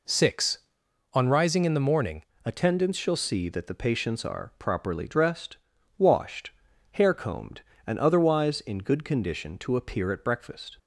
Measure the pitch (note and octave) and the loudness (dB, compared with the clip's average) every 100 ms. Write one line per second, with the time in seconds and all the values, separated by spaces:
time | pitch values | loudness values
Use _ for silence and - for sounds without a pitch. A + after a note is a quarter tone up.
0 | - - D3 - - - _ _ _ _ | -4 2 2 2 -4 -4 _ _ _ _
1 | _ C3 B2+ C#3+ E3+ F3+ E3+ D3+ C#3 D#3 | _ 2 4 4 4 2 2 2 2 2
2 | G2+ D#2 _ _ A2+ - F3+ F3+ F#3 F#3 | 0 -6 _ _ -8 0 2 2 0 0
3 | - E3+ - G2 F2 F2 - F#2 A#2+ A2+ | -2 -2 -2 -2 -2 -4 -6 -4 -2 0
4 | A#2 A2+ - - - _ - F2+ F#2+ E2 | -2 -4 -6 -8 -10 _ -4 -2 -2 -4
5 | - D3+ E3 E3 - - _ _ _ _ | -2 2 2 0 -14 -20 _ _ _ _
6 | F#3+ A#2+ - - - _ _ _ _ - | 4 4 0 -14 -16 _ _ _ _ 2
7 | G3 - G#2+ C2+ A1 - _ _ - A2 | 2 2 -4 -6 -10 -16 _ _ -6 0
8 | D3 F3 E3 D#3 D3+ D3 - G2 G2 D3 | 2 4 4 4 0 -2 -6 -6 -2 -2
9 | D3+ C#3+ F2+ D#2 D2+ F2+ - B2 - - | 0 -2 -2 -4 -8 -10 -2 -4 -2 -4
10 | F#2 G2 - A#2+ - - - - | -2 -2 -2 -4 -6 -16 -16 -18